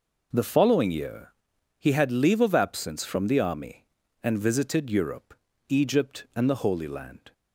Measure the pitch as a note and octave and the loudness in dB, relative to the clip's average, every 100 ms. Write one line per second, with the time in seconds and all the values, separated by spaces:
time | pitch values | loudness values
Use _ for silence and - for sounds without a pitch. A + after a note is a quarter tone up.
0 | _ _ _ A#2+ A#2 - G#3+ G#3+ G#2 D#2+ | _ _ _ -2 2 4 4 4 2 -2
1 | C#2 A1 - _ _ _ _ _ D#3 C#3 | -6 -12 -20 _ _ _ _ _ 0 2
2 | C#3 B2 D3 G#3+ A#3 E3 G2 - - D2+ | 0 2 2 4 4 2 2 -4 -10 -10
3 | - F#2 G2+ C#3 F#2 D#2 C2 - _ _ | -6 -4 0 0 0 -4 -10 -16 _ _
4 | _ _ A#2+ A2 A2 A#2+ C#3 D#3+ C#3 G2+ | _ _ -4 0 0 0 -2 -4 0 -2
5 | D#2 B1+ _ - _ _ _ C#3 C3+ C#3 | -2 -6 _ -20 _ _ _ 0 2 0
6 | C3+ - - A#2+ B2+ C3+ G#2+ F2+ D2+ C#2 | -2 -10 -10 -2 -2 0 -2 -2 -6 -10
7 | C2 - - _ _ | -14 -20 -20 _ _